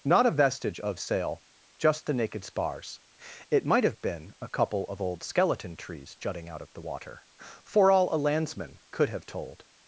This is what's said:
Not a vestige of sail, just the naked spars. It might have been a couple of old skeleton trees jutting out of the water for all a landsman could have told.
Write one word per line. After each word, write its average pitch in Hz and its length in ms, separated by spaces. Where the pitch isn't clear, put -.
Not 185 220
a 240 60
vestige 135 480
of 104 200
sail, 90 440
just 156 300
the 151 60
naked 113 300
spars. 73 560
It 147 140
might 214 180
have 139 180
been 87 400
a 117 80
couple 104 360
of 98 140
old 92 240
skeleton 131 540
trees 71 380
jutting 85 340
out 80 120
of - 120
the 87 80
water 71 480
for 196 260
all 185 220
a 160 40
landsman 147 640
could 143 180
have 107 160
told. 73 400